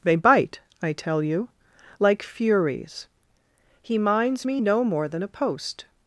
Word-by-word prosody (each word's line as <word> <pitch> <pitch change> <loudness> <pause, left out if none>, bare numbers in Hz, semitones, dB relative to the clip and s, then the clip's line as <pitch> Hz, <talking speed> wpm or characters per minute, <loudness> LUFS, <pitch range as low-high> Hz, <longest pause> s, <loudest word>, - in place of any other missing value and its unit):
they 165 -3 +4
bite, 235 +9 +5 0.2
I 160 -3 -2
tell 155 +1 -2
you, 165 +10 -2 0.5
like 205 -1 +4
furies. 200 - -1 0.7
He 225 -3 -2
minds 230 +5 +1
me 265 +1 -2
no 220 -1 +2
more 155 -10 -1
than 165 +3 -6
a 195 - -4
post. 280 +7 -5
205 Hz, 150 wpm, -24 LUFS, 165-235 Hz, 0.7 s, bite